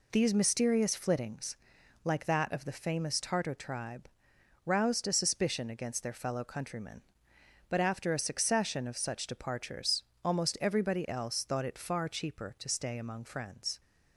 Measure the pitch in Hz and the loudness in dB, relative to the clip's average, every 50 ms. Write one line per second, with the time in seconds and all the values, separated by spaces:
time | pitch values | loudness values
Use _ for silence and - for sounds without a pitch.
0 | _ _ - 220 226 226 202 208 202 - - - 240 233 233 226 220 202 - - | _ _ 4 6 6 6 6 6 4 4 4 4 6 6 6 6 4 4 2 0
1 | - 190 175 131 120 110 113 - - - - _ - - - - - - - _ | 2 2 4 4 2 -4 -6 -8 -8 -10 -10 _ -16 -20 -20 -20 -20 -20 -20 _
2 | _ 165 156 151 - - 160 156 156 - - 139 - 143 - - - 175 160 165 | _ 0 0 0 2 2 2 2 2 0 -2 -6 -6 -8 -10 -4 -4 -2 0 0
3 | 160 151 - - - - 185 180 175 160 135 - - - 135 120 117 117 120 127 | 0 0 -2 -4 -2 0 -2 0 0 -2 -4 -6 -6 -8 -6 -6 -6 -8 -10 -10
4 | - - _ _ _ _ _ _ _ _ _ _ _ 170 185 202 220 240 240 - | -14 -18 _ _ _ _ _ _ _ _ _ _ _ 2 2 4 4 4 2 0
5 | - - - - 180 165 - _ 190 156 - - 123 113 113 117 123 117 117 - | 0 0 0 2 2 0 2 _ 0 0 0 -2 -4 -6 -6 -6 -6 -4 -4 -4
6 | - 120 117 - - 127 123 123 120 - - 143 135 - - 113 104 65 55 - | -4 -6 -8 -4 -4 -2 -2 -2 -4 -4 -6 -6 -6 -6 -8 -10 -10 -10 -12 -16
7 | _ _ _ _ _ _ _ - - - - - - _ 180 180 180 185 190 - | _ _ _ _ _ _ _ -20 -20 -20 -20 -20 -6 _ 2 2 4 2 0 0
8 | - 175 160 147 - - 139 - - - 226 226 202 - - 139 123 120 117 - | 0 0 0 2 0 -2 0 0 2 4 4 4 2 2 -2 -2 -2 -2 -4 -4
9 | - - 120 - - - 123 _ - 131 123 120 - - - - - - - - | -4 -4 -2 -4 -6 -8 -8 _ -4 -4 -4 -4 -4 -8 -10 -4 0 0 0 0
10 | - _ _ _ - 175 175 170 170 160 - - - 202 196 214 196 196 185 180 | -2 _ _ _ 0 2 2 4 2 0 0 0 0 2 2 2 2 2 0 0
11 | 170 - - 127 117 117 - - - - 135 135 131 127 - - - - 175 175 | 0 -2 -2 -2 -2 -2 -2 -4 -2 0 0 0 0 -2 -6 -8 -4 -2 -2 0
12 | 165 160 - - - 151 - - 110 98 - _ - 139 - - - 123 120 117 | 0 -2 -4 -4 -4 -4 -6 -6 -10 -10 -10 _ -4 -4 -2 -2 -2 -4 -4 -4
13 | 117 117 113 113 113 - - 135 117 98 92 - - - - - _ _ _ _ | -6 -6 -8 -8 -10 -8 -8 -8 -8 -8 -12 -6 -6 -6 -6 -6 _ _ _ _
14 | _ _ _ | _ _ _